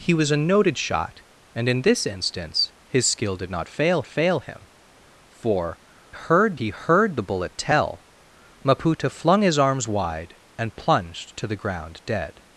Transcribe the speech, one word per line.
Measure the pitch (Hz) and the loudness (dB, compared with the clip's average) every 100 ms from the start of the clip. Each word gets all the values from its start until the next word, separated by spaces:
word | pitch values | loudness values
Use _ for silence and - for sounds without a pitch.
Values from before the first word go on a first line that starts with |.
He | - | 2
was | 165 147 | 2 2
a | 147 | 2
noted | 156 202 196 123 | 4 4 4 0
shot, | - 85 82 - - - - | -2 -2 -2 -10 -20 -20 -12
and | 117 120 | -4 0
in | 127 | 2
this | 180 240 - | 2 2 0
instance | 98 - 92 82 - - - - | -4 -6 -6 -6 -4 -4 -6 -2
his | 131 | 0
skill | - - 104 | 0 -2 -2
did | 92 92 | -4 -4
not | 90 80 | -6 -6
fail | - 156 175 | 0 0 0
fail | - - 170 160 | -2 0 0 0
him; | - - - _ _ - - _ _ | -4 -16 -20 _ _ -20 -20 _ _
for, | - 117 95 85 82 _ - - | -4 0 0 -2 -8 _ -20 -20
heard | - - 170 220 | -18 2 4 4
he | 156 110 | 0 -6
heard | - - 170 220 135 | -4 2 4 4 -2
the | |
bullet | 101 95 90 - | -4 -4 -4 -6
tell, | - 147 98 - - _ _ - - - | 0 2 2 -6 -16 _ _ -20 -20 -4
Maputa | 135 135 165 160 139 | 0 2 2 0 -4
flung | - 160 196 | 0 2 4
his | 196 147 | 4 4
arms | 135 135 113 | 2 2 -2
wide | 101 87 80 82 - _ - | -2 -2 -4 -10 -18 _ -6
and | 113 - | -6 -4
plunged | - 143 87 85 - - | 2 2 0 -12 -14 -10
to | 110 | -6
the | 104 | -4
ground | 101 87 80 82 - | -4 -6 -10 -12 -6
dead. | 110 78 - - | -4 -6 -12 -20